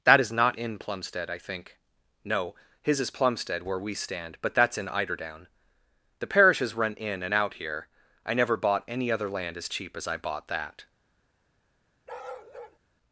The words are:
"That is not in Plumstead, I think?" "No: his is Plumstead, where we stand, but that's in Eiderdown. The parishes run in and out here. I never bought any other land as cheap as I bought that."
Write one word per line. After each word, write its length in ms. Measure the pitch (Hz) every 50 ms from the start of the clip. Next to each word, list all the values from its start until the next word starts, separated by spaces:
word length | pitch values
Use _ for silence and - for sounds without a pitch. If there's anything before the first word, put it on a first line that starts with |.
| _
"That 160 | 127 131 139
is 120 | 123 104
not 260 | 113 113 120 123 -
in 220 | - 120 117 110 98
Plumstead, 500 | - - 101 95 90 - - 90 87 85
I 80 | 87
think?" 400 | 87 - - 95 90 90 - - _ _ _ _ _ _ _ _ _ _
"No: 320 | 104 110 101 90 87 - - - _ _ _
his 180 | _ 151 147 135
is 120 | 127 -
Plumstead, 500 | - - 135 127 120 - - - 87 87
where 160 | 87 95 95
we 160 | 92 98 107 101
stand, 460 | - - - 95 87 85 82 82 -
but 140 | - 110 -
that's 240 | - 120 120 - 110
in 100 | 98 95
Eiderdown. 580 | - 101 101 90 87 - 82 80 78 80 90 - _ _ _ _ _ _ _ _ _ _ _ _ _
The 100 | _ -
parishes 460 | - - 196 196 185 165 - 131 113 98
run 220 | 113 113 110 104
in 260 | - 110 107 101 92
and 140 | 92 92 101
out 200 | 107 104 101 -
here. 320 | - 82 78 76 78 - _ _ _ _ _ _ _ _
I 80 | - 117
never 240 | 123 123 113 113
bought 260 | 98 104 101 101 101 -
any 240 | - 117 127 127 120
other 180 | 113 104 107 98
land 280 | 98 95 90 85 85
as 120 | 85 - -
cheap 260 | - - 98 87 -
as 120 | 85 -
I 100 | 85 82
bought 300 | 82 - 85 76 76 _
that." 380 | - 87 80 76 73 - - - _ _ _ _ _ _ _ _ _ _ _ _ _ _ _ _ _ _ _ _ _ _ _ _ - 494 - - 494 508 453 392 440 554 494 466 427 _ _ _ _ _ _ _ _